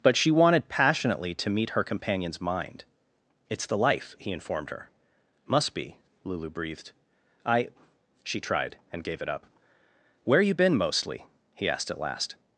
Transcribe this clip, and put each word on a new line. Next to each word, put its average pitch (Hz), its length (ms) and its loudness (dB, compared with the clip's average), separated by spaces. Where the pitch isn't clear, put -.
But 127 140 6
she 160 140 4
wanted 165 380 6
passionately 131 680 2
to - 140 -4
meet 110 220 0
her 107 120 0
companion's 92 580 -4
mind. 87 440 -6
"It's - 180 -6
the 110 100 -2
life," 104 400 0
he - 140 -8
informed 80 400 -6
her. - 220 -12
"Must 143 280 0
be," - 260 -10
Lulu 85 260 -6
breathed. 80 440 -10
"I" 117 240 2
she - 160 -6
tried, 67 380 -4
and 87 100 -10
gave 82 180 -6
it 73 80 -6
up. 71 160 -6
"Where 143 180 4
you 202 140 2
been 180 220 4
mostly?" 78 480 -2
he 95 160 -2
asked 67 220 -4
at 85 80 -6
last. 71 360 -6